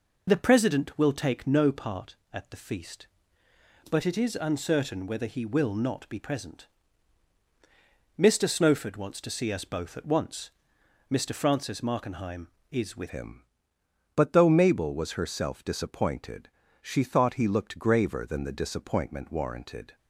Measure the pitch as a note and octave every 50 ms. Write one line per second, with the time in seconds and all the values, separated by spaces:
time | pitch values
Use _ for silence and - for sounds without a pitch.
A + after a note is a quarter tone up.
0 | _ _ _ _ _ F#3 G3 F3+ - - B3+ B3+ G#3 G#3 C#3+ C#3 C#3+ - - -
1 | D3+ D3 C#3 - - C#3 A#2+ - - C3+ C3+ D3+ D3+ C#3+ C3+ - - A2+ G2 F#2
2 | G2 - - _ _ _ - G2+ - _ - - - - A#2+ F2+ D#2+ - - _
3 | - _ _ _ _ _ _ _ _ _ _ _ _ _ _ _ _ - - D#3
4 | D3 F3+ F3 G#3 A#3+ A#3 - - D#3+ D#3 D3+ C#3 - - D#3+ D3 C#3 - - F#2
5 | F#2+ F#2+ A2 A2 A#2+ A2 - B2+ A#2 G#2+ G#2+ D#3 D3+ A2 G2 G#2+ A#2 C3 G#2 -
6 | - _ - F#2+ - - C#3+ A#2 - D#2+ - - - _ _ _ _ _ _ _
7 | _ _ _ _ _ _ _ _ _ _ _ _ _ _ _ _ _ _ _ _
8 | _ _ _ - E3 A3 - - G3+ F3 - - F3 D#3 D3 - - G#2+ F#2 G2+
9 | G2 G2 - - - A#2 - - B2+ A2 G2+ F#2 - _ - F2 F2 - - -
10 | - D3+ D3+ D#3+ G#2 - - - - - _ _ _ _ _ _ _ _ _ _
11 | _ _ C3+ C#3 - - - - - D3 C#3+ C3+ - - - - - A#2+ A#2+ A2
12 | - G#2 F#2 F2 F#2+ F2+ F2 F2 E2+ - _ _ _ _ - B2+ G#2+ G2 - -
13 | F#2 E2 - C2+ A#1 A1+ A#1 B1 _ _ _ _ _ _ _ _ _ _ _ _
14 | _ _ _ - D3+ - - E3+ F3 E3 D#3+ E3 F3+ F#3+ D3 F2+ E2 D2 C#2+ D2+
15 | D#2+ - - - E2+ - - - E2 C#2+ C2 - _ - E2 - E2+ D#2 - -
16 | G#2+ E2+ C2+ B1+ - - G#1+ G1+ - - _ _ _ _ _ _ _ - - C#3+
17 | B2+ - - C3 B2+ B2 - - A#2 G#2 G2 A2 - _ - F2 - A2+ A2+ A#2
18 | G#2 E2+ - B1+ A#1 - D#2+ C#2+ C#2 C#2 C#2 - D#2+ - - - _ - - G2
19 | C#2+ - - C#2+ - - D#2 D#2+ C#2+ B1 A#1+ A#1+ A#1+ - - A#1 G#1+ - _ _
20 | _